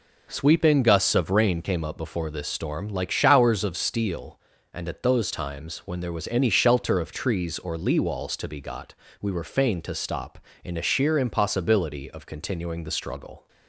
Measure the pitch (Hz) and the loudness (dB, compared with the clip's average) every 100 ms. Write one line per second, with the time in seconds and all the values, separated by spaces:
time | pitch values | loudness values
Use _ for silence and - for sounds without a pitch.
0 | _ _ _ - 139 160 156 147 113 101 | _ _ _ 0 4 6 6 6 6 6
1 | - 98 85 98 110 85 90 87 78 - | 4 2 4 4 4 0 0 -2 -2 -6
2 | - 85 78 73 73 - 78 76 104 98 | -6 -4 -4 -4 -8 -6 -4 -4 -4 -4
3 | 92 - 139 139 120 104 101 87 - 117 | -2 2 6 6 6 4 -2 -2 -4 -2
4 | 110 76 - - _ _ _ 76 85 - | -2 -4 -8 -16 _ _ _ -8 -8 -2
5 | 123 127 104 - 71 71 78 - - 90 | 0 2 0 -4 -6 -6 -10 -10 -6 -4
6 | 87 82 - 120 131 - 120 120 - 95 | -4 -4 -2 0 2 4 4 2 2 0
7 | 80 - 131 101 85 - 87 82 98 165 | 0 -4 0 0 -2 -4 -6 -2 0 2
8 | 90 65 73 - 80 76 69 62 - - | 0 -2 -6 -6 -8 -8 -8 -10 -12 -20
9 | - - 104 90 80 - 135 92 85 80 | -20 -6 -2 -2 -2 0 2 0 -4 -8
10 | - 73 65 - - - 90 85 - - | -4 -6 -6 -14 -20 -14 -6 -4 -2 0
11 | 143 156 123 - 104 95 87 107 80 69 | 2 2 0 0 0 0 2 2 2 -6
12 | 69 76 - 76 - 87 85 82 78 - | -10 -12 -10 -10 -6 -4 -4 -4 -4 -6
13 | - 71 - - _ _ | -6 -8 -10 -16 _ _